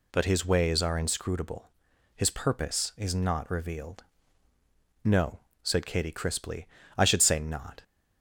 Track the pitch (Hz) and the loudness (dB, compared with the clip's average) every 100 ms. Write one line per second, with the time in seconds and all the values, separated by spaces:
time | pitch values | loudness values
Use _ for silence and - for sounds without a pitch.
0 | _ - 87 92 87 90 85 82 85 82 | _ -2 2 0 4 4 4 2 0 0
1 | 82 - - 90 - 82 - _ _ _ | -2 -2 -4 -4 -4 -10 -14 _ _ _
2 | _ - 98 - 143 - 76 - - - | _ -2 -2 0 -2 -2 -4 -4 -6 -4
3 | 101 90 92 82 - 87 87 78 76 87 | -2 0 0 0 -2 -4 -4 -8 -10 -16
4 | _ _ _ _ _ _ _ _ _ _ | _ _ _ _ _ _ _ _ _ _
5 | 107 98 78 - _ _ - 90 - 92 | 4 4 4 -4 _ _ -2 -2 0 -4
6 | 80 - 85 - - 82 - - - - | -4 -4 -6 -4 -8 -10 -12 -20 -12 0
7 | 98 90 - 80 78 78 - - _ _ | 2 4 4 2 -2 -8 -10 -18 _ _
8 | _ _ | _ _